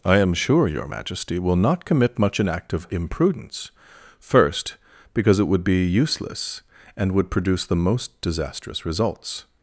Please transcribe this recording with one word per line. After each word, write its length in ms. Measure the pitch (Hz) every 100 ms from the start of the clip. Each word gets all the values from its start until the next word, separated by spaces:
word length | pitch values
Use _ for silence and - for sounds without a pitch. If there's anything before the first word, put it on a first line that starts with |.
"I 140 | 95 98
am 160 | 95
sure 340 | 87 - 151 113
your 200 | 69
majesty 540 | 71 53 - 92 - 87
will 180 | 90 90
not 280 | 110 175
commit 340 | - 143 120 -
much 200 | 101 -
an 80 | 98
act 260 | 85 -
of 140 | 85 -
imprudence, 800 | 92 82 - 175 - - - - _ - - - _
first, 580 | - 135 78 87 - - _ - -
because 260 | - 107 98
it 80 | 85
would 180 | 95
be 200 | 92 92
useless 760 | 92 92 156 - - - - - _ - -
and 160 | - 95
would 200 | 95 92
produce 340 | - 92 90
the 100 | -
most 460 | 87 87 123 - _
disastrous 640 | 90 82 69 - - -
results. 600 | 85 80 110 - - - - _